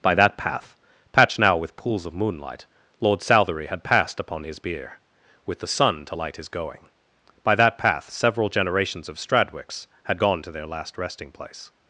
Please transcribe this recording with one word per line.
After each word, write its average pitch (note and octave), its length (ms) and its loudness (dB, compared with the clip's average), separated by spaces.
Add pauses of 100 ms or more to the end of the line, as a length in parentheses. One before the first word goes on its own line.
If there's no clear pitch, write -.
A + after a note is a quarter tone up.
By F2+ 140 2
that G2+ 220 6
path, - 380 -8 (360)
patched - 260 4
now G2 200 6
with E2 180 -6
pools G#2 300 -4
of E2 80 -8
moonlight, E2 520 -6 (340)
Lord G#2 220 2
Southery F2 460 2
had F2+ 160 -10
passed - 360 2
upon D#2 240 -8
his D#2 160 -10
bier, D#2 400 -10 (460)
with G2 140 -6
the G#2 80 -8
sun E2+ 380 0
to E2 100 -12
light E2 240 -8
his D#2+ 120 -16
going; E2 380 -10 (560)
by G#2+ 120 4
that A#2 220 4
path F2+ 340 0
several A2 400 0
generations F#2 580 -2
of D#2 100 -14
Stradwicks - 680 -2 (160)
had F#2 160 -2
gone F#2+ 240 2
to E2+ 100 -14
their D#2 140 -10
last D#2+ 320 -10
resting F2 340 -8
place. - 380 -16 (200)